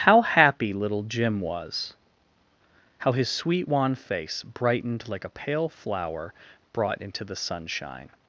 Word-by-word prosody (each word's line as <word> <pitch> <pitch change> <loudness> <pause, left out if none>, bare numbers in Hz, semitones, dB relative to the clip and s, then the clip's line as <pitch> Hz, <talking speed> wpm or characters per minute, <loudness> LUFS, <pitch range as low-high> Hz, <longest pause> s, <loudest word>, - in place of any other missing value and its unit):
How 220 +4 +11
happy 140 - +6
little 105 +1 -2
Jim 110 -1 0
was! 85 -2 -4 1.1
How 135 - +3
his 130 -1 +1
sweet 170 -1 0
wan 135 -2 +2
face 80 -10 -5
brightened 120 -2 -1
like 100 -3 -7
a - - -8
pale 155 +3 -2
flower 90 - -6 0.4
brought - - -1
into - - -7
the - - -10
sunshine! 80 -1 -6
115 Hz, 140 wpm, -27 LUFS, 100-140 Hz, 1.1 s, How